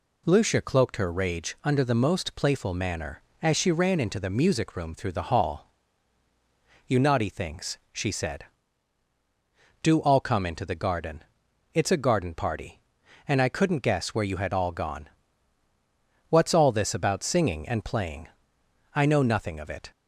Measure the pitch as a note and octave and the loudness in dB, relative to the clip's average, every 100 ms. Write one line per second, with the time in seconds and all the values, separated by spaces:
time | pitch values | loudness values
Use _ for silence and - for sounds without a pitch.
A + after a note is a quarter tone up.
0 | _ _ - F#3+ G3+ A#2+ - C3+ B2+ - | _ _ 4 4 4 0 2 2 2 0
1 | F2+ E2+ F#2+ E2+ - - C#3+ C#3+ B2 A#2 | -2 0 -2 -2 -8 -6 -2 0 2 2
2 | C3+ F3+ - - D3 C3+ G2+ F2+ F#2 E2 | 2 0 -4 -2 -2 0 -4 -4 -4 -4
3 | D2+ - _ _ D#3+ D3+ F#3+ D#3+ F3+ F3+ | -8 -12 _ _ 0 2 2 2 2 0
4 | G#2+ G#2+ F#2 G#2 F3 B2 F#2+ - E2 E2 | -2 -2 -2 2 2 0 -4 -6 -10 -8
5 | G2 F2+ - B2 D#2 D2 _ _ _ _ | -6 -6 0 2 2 -4 _ _ _ _
6 | _ _ _ _ _ _ _ _ _ B2+ | _ _ _ _ _ _ _ _ _ 2
7 | C#3+ C3+ G2+ - E2+ E2 - - _ - | 4 2 0 -4 -8 -8 -12 -12 _ -6
8 | A2 - E2+ C#2+ - _ _ _ _ _ | -4 -2 -6 -8 -16 _ _ _ _ _
9 | _ _ _ _ _ _ _ _ D#3+ D#3+ | _ _ _ _ _ _ _ _ 2 4
10 | D3 C3+ - G#2+ F2+ E2 F2+ F2 G2+ F2 | 4 4 4 0 0 -4 -6 -4 -2 -2
11 | D#2+ D#2 _ _ _ _ _ E3 D#3 F3 | -6 -12 _ _ _ _ _ -2 0 0
12 | B2 A2 F2 E2 F2 D2 E2+ - _ _ | 2 0 -2 -6 -6 -6 -10 -20 _ _
13 | _ - - C#3 B2+ - G3 D#3+ A#2 F2+ | _ -18 -2 0 2 0 0 0 0 -2
14 | - A2+ G2+ F#2 F#2+ G2 F2+ F2 D#2+ D2 | -2 -2 -2 -2 -2 -2 -2 -4 -6 -8
15 | D#2 _ _ _ _ _ _ _ _ _ | -14 _ _ _ _ _ _ _ _ _
16 | _ _ _ D#3+ E3 F3 C#3+ G#2+ G2 F#2+ | _ _ _ 2 4 6 6 4 -2 0
17 | G2+ F#2+ - F3+ D3 D#2 D2+ A2+ - A#2 | -2 -2 -2 0 0 -2 -4 -6 -2 -4
18 | F2 C#2+ C#2+ _ _ _ _ _ _ D3 | -4 -8 -16 _ _ _ _ _ _ 0
19 | D3 D3 B2+ G#2+ - D#2 D2+ D2+ - _ | 2 4 4 0 -2 -10 -10 -12 -14 _